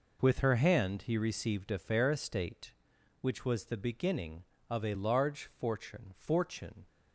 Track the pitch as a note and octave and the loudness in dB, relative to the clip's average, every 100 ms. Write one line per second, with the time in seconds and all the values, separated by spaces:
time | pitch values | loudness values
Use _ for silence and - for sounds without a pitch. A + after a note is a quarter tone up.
0 | _ _ C3 - C3+ A#2+ D#3+ E3 F#2 G2 | _ _ 4 4 2 4 6 4 2 -2
1 | - A2+ A2 - A#2 G2+ F#2 G2 - A2+ | -2 0 0 0 0 -2 -2 -4 0 2
2 | B2+ D3+ - G#2+ F2 - - _ _ _ | 4 0 -2 -2 -2 -6 -20 _ _ _
3 | _ _ C3 B2 C3 A2+ - G#2+ A#2+ A#2 | _ _ -4 -2 0 -2 -2 -4 -4 -2
4 | F3+ D#3+ D#2+ E2 - _ _ A#2 G#2+ G2 | -2 0 -4 -10 -16 _ _ -2 -2 0
5 | G#2 B2 D3 D3 - - A#2+ G#2+ - - | 2 2 2 -4 -16 -4 -2 -2 -8 -14
6 | F#2+ - - E3 F3 - D#2+ F#2 F#2 _ | -16 -16 -2 0 0 -8 -12 -14 -20 _
7 | _ | _